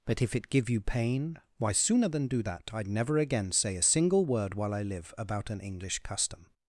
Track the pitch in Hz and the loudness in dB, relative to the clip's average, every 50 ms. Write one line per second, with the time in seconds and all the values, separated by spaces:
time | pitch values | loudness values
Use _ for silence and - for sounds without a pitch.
0 | _ - 113 - 127 110 - 120 - _ - 135 117 113 120 110 101 - - 123 | _ -2 0 2 0 0 0 -4 -4 _ 2 2 2 2 -2 0 0 0 0 2
1 | 117 120 127 135 147 165 165 - _ _ _ _ 117 107 98 - - - 220 247 | 0 2 0 0 -2 -4 -6 -10 _ _ _ _ -2 0 2 2 2 4 4 4
2 | 233 185 151 151 139 123 127 120 107 104 87 82 - - 107 110 104 98 101 110 | 4 2 2 0 0 0 0 0 0 -2 -6 -6 -10 -8 -6 -6 -4 -2 0 0
3 | 120 131 151 151 156 135 135 113 101 92 - - - 107 95 90 - - - 160 | 0 2 2 2 2 2 0 -2 0 0 0 0 0 0 0 2 2 4 4 4
4 | 165 180 190 196 190 147 123 110 101 95 98 104 104 101 104 104 104 101 98 92 | 4 4 4 4 4 2 2 0 0 -2 -2 -2 -2 -2 -2 -2 -4 -4 -6 -8
5 | 95 - - - 110 95 107 104 101 - 110 95 95 101 95 90 95 92 - - | -10 -12 -10 -10 -6 -4 -4 -6 -4 -6 -8 -8 -8 -8 -10 -8 -6 -6 -6 -8
6 | - - 101 - - - - - 85 _ _ _ _ | -6 -6 -4 -4 -2 -4 -4 -12 -14 _ _ _ _